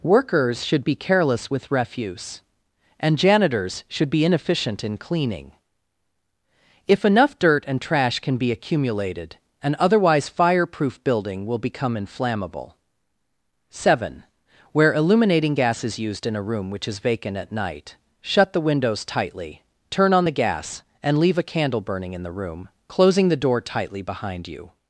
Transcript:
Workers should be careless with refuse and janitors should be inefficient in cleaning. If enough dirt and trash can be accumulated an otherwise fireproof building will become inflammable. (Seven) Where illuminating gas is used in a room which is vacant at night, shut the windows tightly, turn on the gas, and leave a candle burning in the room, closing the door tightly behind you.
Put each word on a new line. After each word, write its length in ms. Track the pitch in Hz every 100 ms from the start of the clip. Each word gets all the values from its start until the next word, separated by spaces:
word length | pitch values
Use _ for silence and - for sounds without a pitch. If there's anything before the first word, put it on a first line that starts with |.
Workers 600 | 151 220 262 165 123 120
should 180 | - 151
be 120 | 139
careless 560 | 135 - 190 151 120 -
with 200 | 139 -
refuse 720 | 135 120 - 104 90 - - _ _ _ _ _ _
and 160 | 156 151
janitors 640 | 185 208 180 117 92 - _
should 220 | - 147
be 160 | 160 160
inefficient 580 | 175 - 175 - 104
in 140 | 110 104
cleaning. 560 | - 170 135 85 69 _ _ _ _ _ _ _ _ _ _ _ _ _ -
If 200 | 196 214
enough 340 | 202 285 -
dirt 240 | 175 147 -
and 140 | 131
trash 400 | - 151 127 -
can 180 | - 127
be 140 | 123
accumulated 840 | 113 - 160 131 104 98 85 85 - _ _
an 140 | 143 147
otherwise 520 | 185 214 180 151 -
fireproof 760 | - 170 180 170 - 139 -
building 420 | - 113 101 95 104
will 120 | 117
become 400 | 123 - 131 113
inflammable. 800 | 101 - 123 110 90 78 62 _ _ _ _ _ _ _ _ _ _
(Seven) 540 | - 196 143 92 65 _ _ _ _ _
Where 220 | 151 156
illuminating 600 | 151 160 226 220 165 151
gas 320 | 139 120 113
is 140 | 120 107
used 300 | 110 98 117
in 80 | 107
a 80 |
room 260 | 101 113 95
which 180 | 101 -
is 120 | 101
vacant 360 | 123 117 104 98
at 160 | 90
night, 440 | 110 95 73 - - _ _
shut 320 | - 202 190
the 80 | 175
windows 420 | 156 147 123 104
tightly, 600 | - 131 101 92 80 78 _ _ _
turn 240 | - 190
on 120 | 185
the 140 | 175 131
gas, 440 | 110 80 - - _ _
and 160 | 147 147
leave 200 | 175 175
a 100 | -
candle 320 | 165 143 117
burning 320 | 98 95 92
in 100 | 90
the 140 | 87 90
room, 320 | 92 82 92 _ _
closing 420 | - 190 190 185
the 120 | 147
door 200 | 135 120
tightly 400 | - 120 98 98
behind 440 | 95 95 101 90 87
you. 260 | 71 92 _